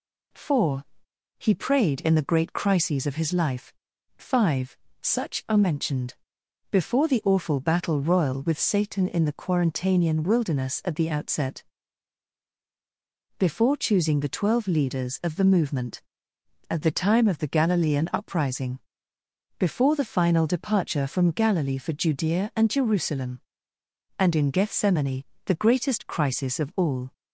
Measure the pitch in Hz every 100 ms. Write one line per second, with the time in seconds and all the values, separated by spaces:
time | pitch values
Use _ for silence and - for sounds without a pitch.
0 | _ _ _ - - 269 165 135 - -
1 | _ _ _ _ - 196 - 277 180 135
2 | 160 160 147 165 165 - 202 190 - 139
3 | 143 143 156 180 156 127 - _ _ _
4 | _ _ - 254 196 135 131 - - _
5 | - - 285 - - 214 196 143 - 131
6 | 123 - _ _ _ _ _ 190 - 247
7 | 302 247 196 190 - 143 151 175 - 147
8 | 143 180 143 135 165 156 - 202 208 -
9 | 180 165 156 - - 180 170 - 190 185
10 | 165 156 160 240 220 143 131 - - 156
11 | 160 151 - - 135 - _ _ _ _
12 | _ _ _ _ _ _ _ _ _ _
13 | _ _ _ _ 180 - 233 285 - 202
14 | 156 147 147 - 202 240 202 160 135 135
15 | 127 - 170 160 190 185 147 131 123 -
16 | _ _ _ _ _ _ _ 165 160 -
17 | 185 226 226 160 151 160 165 175 160 143
18 | 160 190 - 175 139 - 127 131 _ _
19 | _ _ _ _ _ _ 175 - 269 302
20 | 262 - 170 165 156 180 - 208 - 147
21 | 139 - 175 165 220 185 139 135 - 151
22 | 165 143 160 170 202 - 220 277 240 208
23 | - 139 127 123 _ _ _ _ _ _
24 | _ - 185 160 143 180 208 - 208 165
25 | 139 131 - - - 170 214 254 - 247
26 | - - 143 - 131 - 143 - 170 127
27 | 131 _ _